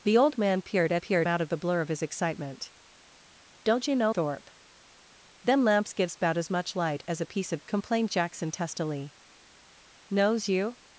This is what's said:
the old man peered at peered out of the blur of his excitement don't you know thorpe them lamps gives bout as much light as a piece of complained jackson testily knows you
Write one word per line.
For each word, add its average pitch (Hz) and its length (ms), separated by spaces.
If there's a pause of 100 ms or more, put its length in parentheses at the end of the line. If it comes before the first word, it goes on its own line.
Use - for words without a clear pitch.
the 214 140
old 285 200
man 196 240
peered 170 300
at 175 120
peered 170 300
out 170 140
of 151 80
the 165 80
blur 175 240
of 151 80
his 156 120
excitement 143 720 (920)
don't 240 240
you 277 80
know 220 180
thorpe 147 360 (920)
them 262 200
lamps 208 280
gives 180 240
bout 165 220
as 170 120
much 180 260
light 160 300
as 165 140
a 170 60
piece - 260
of 156 140
complained 220 440
jackson 170 400
testily 151 680 (920)
knows 208 380
you 196 300 (220)